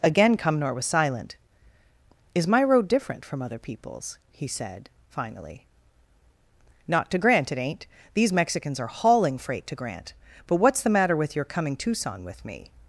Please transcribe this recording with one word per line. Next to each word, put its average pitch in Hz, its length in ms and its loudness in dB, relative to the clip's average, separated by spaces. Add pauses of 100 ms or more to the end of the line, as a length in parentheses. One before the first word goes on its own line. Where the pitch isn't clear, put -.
Again 202 320 6
Cumnor 151 380 0
was 127 120 -6
silent. 147 520 -2 (960)
"Is 170 140 0
my 240 160 4
road 254 240 4
different 220 360 -2
from 135 180 -8
other 117 160 -8
people's?" - 600 -12 (140)
he 143 160 -10
said, 104 400 -10 (200)
finally. 104 580 -12 (1200)
"Not 165 220 0
to 185 80 0
Grant, 180 340 2
it 131 60 -4
ain't. 131 280 -6 (280)
These 220 180 2
Mexicans 160 480 -2
are 117 60 -4
hauling 208 500 2
freight 123 300 -8
to 147 100 -10
Grant. 107 380 -12 (320)
But 170 100 2
what's 233 260 4
the 226 80 0
matter 190 260 4
with 151 200 -2
your 143 80 -2
coming 151 320 -4
Tucson - 480 -6
with 87 200 -12
me?" 87 280 -14 (160)